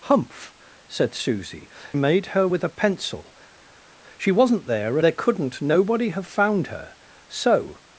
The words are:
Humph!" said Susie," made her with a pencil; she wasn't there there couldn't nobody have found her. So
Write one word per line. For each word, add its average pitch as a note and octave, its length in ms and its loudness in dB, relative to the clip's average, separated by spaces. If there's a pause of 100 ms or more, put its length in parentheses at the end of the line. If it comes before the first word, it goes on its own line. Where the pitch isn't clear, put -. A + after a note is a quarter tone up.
Humph!" - 520 -2 (340)
said - 280 -2
Susie," - 540 -6 (240)
made D3 340 2
her F#3+ 200 0
with F3+ 180 0
a E3 60 -4
pencil; - 640 -4 (840)
she - 140 0
wasn't G#3 360 4
there A#2 340 0
there E3 100 6
couldn't E3 480 -2
nobody G3 500 2
have F3+ 160 -6
found G3+ 420 0
her. - 260 -12 (340)
So - 520 0 (180)